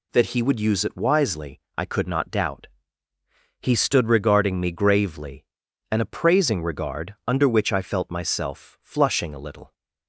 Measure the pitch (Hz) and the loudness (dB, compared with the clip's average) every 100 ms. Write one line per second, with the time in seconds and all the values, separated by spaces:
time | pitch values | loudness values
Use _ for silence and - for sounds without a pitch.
0 | _ 123 110 123 120 123 107 98 95 - | _ 0 2 0 0 0 0 0 -2 -2
1 | 110 151 127 78 73 69 _ - 90 - | 0 2 0 -2 -10 -12 _ -8 -4 -4
2 | 90 82 - 104 82 67 - _ _ _ | -2 -2 -2 -2 -2 -6 -18 _ _ _
3 | _ _ _ _ _ _ - 120 - 135 | _ _ _ _ _ _ -2 0 2 2
4 | 113 113 104 104 101 92 90 85 101 101 | 4 2 4 4 2 0 -4 2 2 4
5 | 98 78 73 69 _ _ _ _ _ 110 | 0 -6 -12 -12 _ _ _ _ _ -4
6 | 113 - 165 190 139 95 82 78 76 71 | -4 0 2 2 2 -2 -2 -4 -6 -6
7 | 85 - - 131 139 113 - 98 - 98 | -10 -8 -4 2 4 2 0 -2 -2 -4
8 | - 87 85 - 76 69 - _ _ 147 | -2 -6 -4 -4 -6 -8 -18 _ _ 0
9 | 139 - 82 71 73 69 - _ _ _ | 0 0 -6 -8 -12 -14 -20 _ _ _